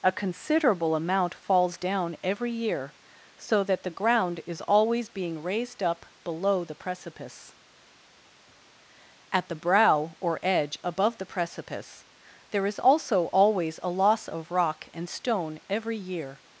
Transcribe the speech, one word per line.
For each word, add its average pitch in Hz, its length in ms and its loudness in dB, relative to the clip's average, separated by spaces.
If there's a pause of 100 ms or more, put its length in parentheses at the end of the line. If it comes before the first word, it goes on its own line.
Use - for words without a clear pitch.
A 185 80 6
considerable 185 840 0
amount 175 400 0
falls 180 420 2
down 180 460 -2
every 202 280 -2
year, 196 440 -4 (420)
so 208 260 2
that 190 200 0
the 180 80 -4
ground 185 560 0
is 170 140 -6
always 226 480 2
being 165 340 -6
raised 214 400 -4
up 170 240 -2 (160)
below 175 420 0
the 170 100 -10
precipice. - 800 -10 (1800)
At 185 160 0
the 175 80 -4
brow 165 640 4
or 170 220 0
edge 160 420 0
above 196 360 0
the 190 60 -6
precipice, - 800 -8 (440)
there 202 160 -2
is 202 140 -2
also 247 480 4
always 190 540 2
a 180 80 -2
loss 190 380 2
of 160 240 -8
rock 175 420 0
and 170 140 -6
stone 160 520 -4 (100)
every 220 280 -2
year. 175 440 -8 (200)